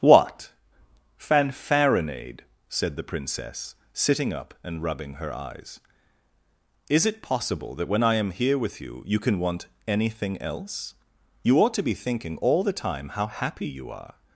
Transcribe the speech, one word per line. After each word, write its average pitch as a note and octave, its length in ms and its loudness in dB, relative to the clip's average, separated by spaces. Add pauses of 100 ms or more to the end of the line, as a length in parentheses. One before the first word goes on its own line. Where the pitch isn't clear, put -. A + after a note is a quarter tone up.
'What! C3 500 8 (680)
Fanfaronade,' B2 1200 0 (260)
said E2+ 280 -4
the D#2 80 -6
Princess, - 720 -8 (180)
sitting C3+ 400 0
up - 300 -10
and E2 180 -6
rubbing D2 340 -6
her D2+ 160 -8
eyes, B1+ 480 -12 (1080)
'is D#3 160 4
it G#3+ 160 -2
possible D2+ 540 -4
that D#2+ 120 -2
when G#2 140 2
I A2+ 140 4
am G#2 160 -2
here B2+ 260 0
with A#2 240 -4
you A#1+ 240 -12
you G#2 140 2
can G#2 180 2
want F2 300 -2 (200)
anything G#2+ 540 -2
else? - 540 -8 (480)
You B2+ 160 6
ought A3 160 4
to G3 80 -2
be B2+ 100 0
thinking F#2 440 -4
all D3+ 260 2
the G3+ 100 -2
time C#2+ 360 -6
how G#2 180 -4
happy C3+ 400 -6
you B2 240 -10
are. - 240 -14 (200)